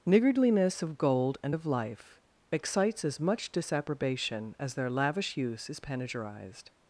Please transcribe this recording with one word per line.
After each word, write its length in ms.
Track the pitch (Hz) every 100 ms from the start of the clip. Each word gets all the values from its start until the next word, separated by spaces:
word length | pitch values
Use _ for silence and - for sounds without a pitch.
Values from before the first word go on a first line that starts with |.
| -
Niggardliness 720 | 202 254 262 254 208 185 -
of 160 | 160 147
gold 400 | 147 131 127 135
and 120 | 139
of 120 | 160
life 560 | 160 123 113 110 - - _ _ _
excites 500 | 156 - 202 202 -
as 160 | 151 135
much 320 | 160 233 -
disapprobation 1040 | 175 - 147 147 143 135 131 - 110 110 -
as 160 | 139
their 160 | 139 127
lavish 480 | 127 143 170 190 -
use 320 | 123 117 -
is 100 | 156
panegyrized. 920 | - 127 123 123 107 104 95 117 - _